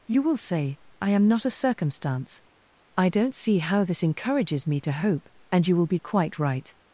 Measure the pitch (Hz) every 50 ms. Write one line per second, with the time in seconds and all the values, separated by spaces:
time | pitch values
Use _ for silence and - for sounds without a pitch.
0 | _ - 220 269 277 320 311 233 - - 180 160 143 135 139 _ - - - _
1 | 196 202 202 202 202 214 226 226 - 262 - - - 254 240 - 170 147 - -
2 | - 139 131 127 131 - - - _ _ _ _ _ _ _ _ _ _ _ -
3 | 185 185 - 202 226 269 254 - - 220 208 180 160 160 190 208 196 175 170 -
4 | 180 160 151 - - 240 277 285 214 - 156 139 - 151 147 143 - 156 143 147
5 | 170 214 170 139 _ - _ - - _ - 180 165 185 180 170 175 156 185 165
6 | - - - 202 165 - - - 151 139 131 131 - - - _ _ _